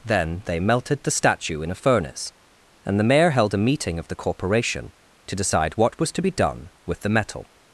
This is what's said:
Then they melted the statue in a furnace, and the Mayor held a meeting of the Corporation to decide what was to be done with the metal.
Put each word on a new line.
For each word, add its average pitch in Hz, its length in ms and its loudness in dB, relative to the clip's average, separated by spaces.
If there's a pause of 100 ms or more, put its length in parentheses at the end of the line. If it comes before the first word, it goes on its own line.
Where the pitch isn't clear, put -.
Then 92 420 0
they 85 140 -2
melted 120 440 0
the 151 80 -2
statue - 500 0
in 80 100 -4
a 92 40 -4
furnace, 98 560 0 (540)
and 98 140 0
the 104 40 4
Mayor 147 280 6
held 113 220 2
a 104 40 0
meeting 104 420 0
of 80 80 -10
the 90 80 -6
Corporation 95 760 -2 (360)
to - 80 -6
decide 90 420 0
what 113 220 2
was 165 140 -2
to - 80 -2
be 180 120 0
done 65 380 -2 (160)
with 85 160 -6
the 101 80 -2
metal. - 360 -2 (280)